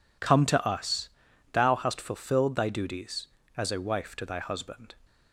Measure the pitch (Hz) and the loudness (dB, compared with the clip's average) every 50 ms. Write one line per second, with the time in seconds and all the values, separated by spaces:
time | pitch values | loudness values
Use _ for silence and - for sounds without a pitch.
0 | _ _ _ _ - - 143 139 147 131 - - - 110 98 - - - - - | _ _ _ _ 4 6 8 8 8 6 4 2 2 0 -2 -2 -2 -4 -4 -4
1 | - - _ _ _ _ _ _ _ _ - 117 123 127 127 - - 127 - - | -4 -12 _ _ _ _ _ _ _ _ 2 4 4 4 4 2 0 -4 -4 -4
2 | - - 107 - - - 135 131 131 139 131 120 110 110 104 107 98 90 92 90 | -8 -8 -10 -10 -2 2 2 2 2 2 0 0 -2 -2 -2 -4 -6 -6 -6 -10
3 | - - - - - _ _ _ _ _ _ - 107 90 101 92 92 107 110 101 | -10 -10 -12 -12 -12 _ _ _ _ _ _ -6 -4 -4 -4 -4 -2 -2 -2 -2
4 | 85 - - - - 90 92 87 - - 101 90 - - - - 113 - - _ | -4 -8 -12 -12 -10 -8 -8 -8 -6 -6 -8 -8 -8 -12 -14 -16 -18 -20 -20 _
5 | _ _ _ _ _ _ | _ _ _ _ _ _